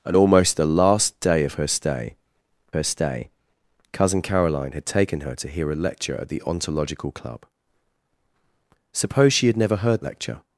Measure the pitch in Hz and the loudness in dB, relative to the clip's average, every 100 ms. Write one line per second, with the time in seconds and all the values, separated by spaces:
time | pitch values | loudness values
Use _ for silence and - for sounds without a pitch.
0 | - 92 98 95 90 - 78 82 95 107 | 2 4 8 6 4 0 0 4 4 4
1 | - _ 92 82 71 - 73 - 78 65 | 0 _ 0 2 0 -4 -4 -4 -4 -4
2 | 57 - _ _ _ _ _ 80 76 - | -8 -14 _ _ _ _ _ -4 -4 -2
3 | 78 62 - _ _ _ _ _ _ - | -4 -4 -10 _ _ _ _ _ _ 0
4 | 95 95 - 95 85 73 69 78 - 98 | 2 2 0 0 0 -2 -6 -8 -4 -2
5 | 98 78 71 62 71 76 76 76 85 - | 0 -2 -8 -10 -10 -4 -4 -2 -4 -4
6 | - 67 - 78 - 85 - 76 73 78 | -8 -8 -8 -8 -4 -6 -4 -4 -4 -6
7 | 71 - - 57 - _ _ _ _ _ | -10 -10 -14 -14 -18 _ _ _ _ _
8 | _ _ _ _ _ _ _ _ _ - | _ _ _ _ _ _ _ _ _ -6
9 | - - 139 - 123 113 107 104 117 113 | -2 4 4 4 2 2 0 2 0 0
10 | - - - - _ | -4 -10 -12 -12 _